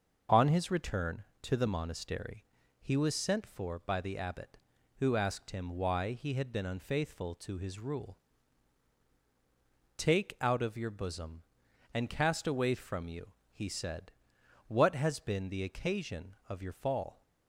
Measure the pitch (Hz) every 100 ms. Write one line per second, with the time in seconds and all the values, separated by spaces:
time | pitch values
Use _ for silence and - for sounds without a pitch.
0 | _ _ - 113 143 170 - 175 - 98
1 | 85 82 - _ - 123 120 87 82 82
2 | - 92 - 110 _ _ _ _ - 135
3 | 151 - - 214 - - 92 85 - 92
4 | 92 95 92 87 - - _ _ _ -
5 | 131 117 98 - - 95 90 87 92 90
6 | 98 120 147 131 131 113 92 92 - 143
7 | 151 - 90 85 - 92 95 98 120 143
8 | - - _ _ _ _ _ _ _ _
9 | _ _ _ _ _ _ _ _ _ -
10 | 156 175 202 - 127 123 117 113 113 104
11 | 92 85 80 82 _ _ _ _ _ 120
12 | 120 - 156 160 165 131 127 127 - 92
13 | 85 85 98 _ _ - 101 - 90 82
14 | 90 _ _ _ _ - - 117 170 156
15 | 156 139 - 98 95 95 95 - 170 202
16 | 156 87 87 95 - 95 95 - 135 127
17 | - - _ _